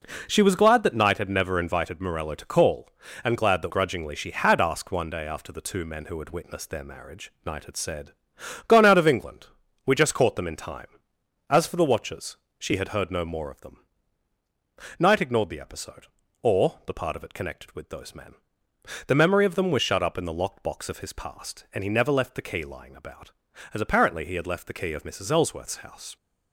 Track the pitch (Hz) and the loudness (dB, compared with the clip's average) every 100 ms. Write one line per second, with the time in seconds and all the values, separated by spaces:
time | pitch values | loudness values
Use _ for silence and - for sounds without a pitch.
0 | - - - - 202 180 214 240 208 117 | -12 -14 0 4 4 6 6 6 2 4
1 | 104 98 98 95 92 90 87 87 80 85 | 4 4 0 0 0 0 0 -2 -2 -4
2 | 92 82 78 76 - 170 139 65 - _ | -6 -4 -6 -10 -2 4 4 2 -12 _
3 | - - 123 117 107 92 85 95 95 90 | -20 -6 -2 2 2 2 0 0 0 -2
4 | 78 71 - - 196 214 85 73 - 87 | -8 -8 -10 -2 2 4 2 -2 -6 -6
5 | 82 85 78 78 - - - 95 82 78 | -4 -6 -8 -10 -10 -12 -8 -8 -8 -10
6 | 78 82 76 90 - 76 - 78 69 65 | -10 -10 -8 -12 -10 -14 -10 -10 -12 -16
7 | 67 85 - _ 85 76 - - - 76 | -18 -16 -18 _ -10 -10 -10 -10 -8 -8
8 | 71 _ _ _ - - - 226 208 185 | -12 _ _ _ -16 -14 6 8 10 8
9 | 160 117 - - - _ _ _ - 135 | 6 2 -2 -18 -20 _ _ _ 0 2
10 | 151 - 120 - 87 78 - 67 - _ | 2 4 2 2 -6 -6 -10 -12 -16 _
11 | _ _ _ _ _ 147 156 170 156 110 | _ _ _ _ _ 2 2 0 4 2
12 | - - - - _ _ - 95 95 104 | 0 -12 -14 -16 _ _ -4 -2 0 -2
13 | 87 90 85 82 73 - - - _ _ | -2 -2 -4 -6 -8 -12 -20 -20 _ _
14 | _ _ _ _ _ _ _ _ - - | _ _ _ _ _ _ _ _ -20 0
15 | 175 208 151 120 92 78 - - - - | 4 4 2 0 0 -6 -12 -14 -14 -16
16 | _ _ _ _ 120 95 147 - - - | _ _ _ _ 2 4 2 0 -12 -8
17 | 80 76 82 - 90 - - - - 71 | -6 -6 -12 -8 -8 -8 -16 -16 -14 -14
18 | - 73 64 _ _ _ _ _ - - | -14 -18 -20 _ _ _ _ _ -16 -16
19 | - 135 165 196 202 180 190 131 - 95 | 2 4 6 4 2 2 0 0 2 0
20 | 87 - 87 82 92 _ 80 - - - | 0 -2 -6 -2 -4 _ -8 -6 -10 -10
21 | - - - - - - _ - 98 113 | -12 -12 -14 -12 -16 -16 _ -6 0 0
22 | 123 139 123 - - 92 71 65 62 78 | 2 0 -2 -8 -8 -8 -8 -14 -18 -18
23 | - - - _ _ - - 107 110 220 | -16 -18 -20 _ _ -20 -10 -6 0 2
24 | 240 82 80 90 85 87 - - 90 76 | 2 0 -6 -6 -6 -8 -8 -8 -6 -6
25 | 80 - 98 160 139 76 - - - - | -10 -12 -2 0 0 -4 -12 -14 -14 -18
26 | - - _ _ _ | -18 -18 _ _ _